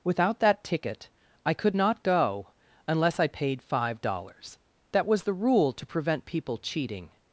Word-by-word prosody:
Without 180 +5 +2
that 205 -2 +5
ticket 170 -3 -5 0.3
I - - +3
could 205 +4 +1
not 210 +4 +2
go, 100 - +2 0.4
unless 160 +2 +2
I 165 - +5
paid 135 -3 -3
five 120 -4 -2
dollars. - - -6 0.4
That - - +3
was 215 -3 +2
the 200 - +1
rule 205 - +3
to - - -12
prevent 160 -1 -2
people 155 -8 -5
cheating. 105 - -6
165 Hz, 165 wpm, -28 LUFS, 135-195 Hz, 0.4 s, that